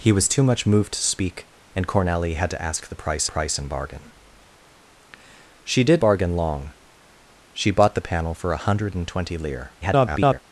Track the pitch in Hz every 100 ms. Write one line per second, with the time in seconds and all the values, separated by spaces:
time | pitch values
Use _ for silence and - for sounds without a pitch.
0 | 113 98 - - 131 120 104 104 101 -
1 | - - 92 - - - - 95 90 101
2 | 90 85 85 80 90 82 82 80 - -
3 | - 78 - 80 78 - 71 69 69 69
4 | - - - - _ _ _ - _ _
5 | _ - - - - _ - - 127 165
6 | 110 98 90 87 82 73 71 - _ _
7 | _ _ _ _ _ - 107 92 104 -
8 | - 85 82 80 90 80 - 101 104 90
9 | 85 92 87 85 78 64 65 _ 90 139
10 | 120 73 139 131 _